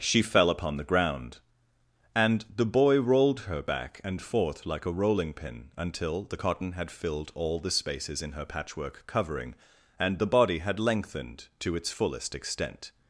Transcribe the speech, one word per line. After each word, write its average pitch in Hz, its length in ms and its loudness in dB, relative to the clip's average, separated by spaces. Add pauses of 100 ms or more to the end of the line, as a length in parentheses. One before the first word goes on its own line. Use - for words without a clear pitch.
She - 220 4
fell 90 260 6
upon 78 280 -2
the 71 60 -6
ground 71 540 0 (760)
and 110 280 4 (100)
the 117 120 2
boy 139 340 6
rolled 135 420 4
her 78 200 -6
back 67 420 -6
and 92 180 -4
forth 85 440 0
like 78 200 -4
a 90 60 -2
rolling 92 420 2
pin, 60 440 -12
until 85 460 -4
the - 140 -8
cotton 90 380 -2
had 87 180 -6
filled 76 440 -4
all 82 240 0
the 92 120 -4
spaces 76 520 -4
in 73 100 -8
her 73 120 -8
patchwork - 640 -8
covering 73 480 -4 (440)
and 92 200 2
the 107 80 4
body 98 320 6
had 95 200 -2
lengthened 98 720 -4 (100)
to 87 160 -2
its - 160 -4
fullest 69 460 -2
extent. - 560 -8 (180)